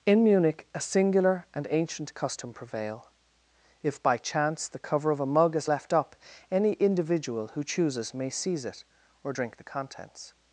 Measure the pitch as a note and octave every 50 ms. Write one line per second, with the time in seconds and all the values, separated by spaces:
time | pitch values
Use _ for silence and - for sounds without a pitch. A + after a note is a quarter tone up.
0 | _ G#3 G3+ A3 A#3 A3 G3+ F#3+ E3+ D#3 D#3 - - _ - D#3+ - - - G3
1 | F#3+ G3 F#3+ F#3+ F#3 F#3 F#3 F3+ - _ - D3 C#3+ - D3 D#3 E3 D#3 - -
2 | D3+ C#3+ _ - D3+ C3+ - - - A#2+ A#2 - B2+ A#2+ - A2+ G#2+ G#2+ G#2+ A#2
3 | - _ _ _ _ _ _ _ _ _ _ _ _ _ _ _ - D3+ C3 -
4 | - C#3+ B2 A#2 - - - D#3 D3 D3+ D#3+ - - - - C#3+ - - D#3 D3
5 | D3 D#3 D3+ C#3+ C#3 C3+ C#3+ D#3 E3+ E3+ D#3+ D#3 - D#3 D3 C3+ - _ F3 D#3
6 | C#3 _ - _ - - - - _ _ F#3+ F#3+ G#3 G#3+ - - G3 G3 G3 F3
7 | E3 D#3 F3 E3 C#3+ C3+ A#2 A2+ G#2+ G#2+ - D3+ D3 - - - E3+ D3+ C3 A#2+
8 | A2 - - C3 C3 C3 - - - F#3 F3+ D3+ B2 G#2 - - - _ _ _
9 | _ _ _ _ _ C#3+ C3 C3+ B2 A2+ - _ - - - C#3+ C3+ C3 - -
10 | F#2+ - _ - - - _ _ _ _